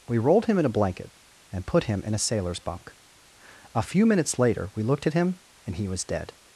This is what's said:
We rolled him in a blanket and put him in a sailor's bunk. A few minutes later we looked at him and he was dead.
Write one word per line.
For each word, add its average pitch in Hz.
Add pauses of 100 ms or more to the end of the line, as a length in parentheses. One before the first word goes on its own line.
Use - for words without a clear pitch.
We 120
rolled 151
him 208
in 165
a 131
blanket 104 (400)
and 92
put -
him 101
in 107
a 107
sailor's 90
bunk. - (800)
A 117
few 185
minutes 196
later 107
we 110
looked 139
at 151
him 175 (260)
and -
he 101
was 92
dead. 85 (220)